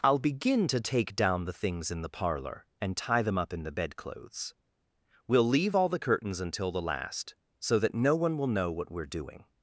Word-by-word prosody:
I'll 140 +1 +7
begin 185 - +2
to 125 - +3
take 115 -3 0
down 90 -2 +2
the 90 - -5
things 85 -5 -3
in 85 -1 -5
the 80 - -6
parlor - - -4
and 95 -3 -3
tie 120 0 +3
them 110 -4 0
up 90 0 -1
in 85 - -5
the 80 0 -7
bedclothes. - - -7 0.7
We'll 120 +1 +7
leave 150 - +4
all 185 -1 +6
the 180 -1 -1
curtains 100 - 0
until 90 +1 -3
the 90 0 -2
last 85 -6 -4 0.2
so 115 - +3
that 110 - +1
no 135 +6 +5
one 165 -1 +1
will 140 -1 -1
know 95 -7 +1
what 85 0 -6
we're 80 -5 -8
doing." - - -9
105 Hz, 210 wpm, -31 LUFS, 90-135 Hz, 0.7 s, I'll